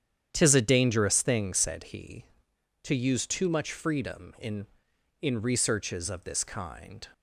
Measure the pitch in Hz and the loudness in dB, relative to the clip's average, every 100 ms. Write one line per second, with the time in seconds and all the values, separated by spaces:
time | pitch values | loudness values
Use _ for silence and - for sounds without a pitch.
0 | _ _ _ - 165 139 110 127 127 110 | _ _ _ 4 6 6 6 4 6 4
1 | 101 - - 117 98 - - 85 - 98 | 4 2 2 0 0 -2 -2 -4 -12 -14
2 | 87 - - _ _ _ _ _ - 135 | -14 -18 -20 _ _ _ _ _ -4 0
3 | 127 127 - - 185 160 - - 165 147 | 2 0 -2 -2 0 0 -2 -4 -2 -2
4 | 101 87 87 - 117 104 101 _ _ _ | -4 -10 -16 -10 -6 -6 -8 _ _ _
5 | _ _ 151 120 117 123 - 107 - 92 | _ _ -2 0 0 0 2 0 -2 -6
6 | 87 92 - - - 110 87 - - 104 | -6 -8 -6 -6 -6 -8 -8 -10 -16 -16
7 | - _ | -18 _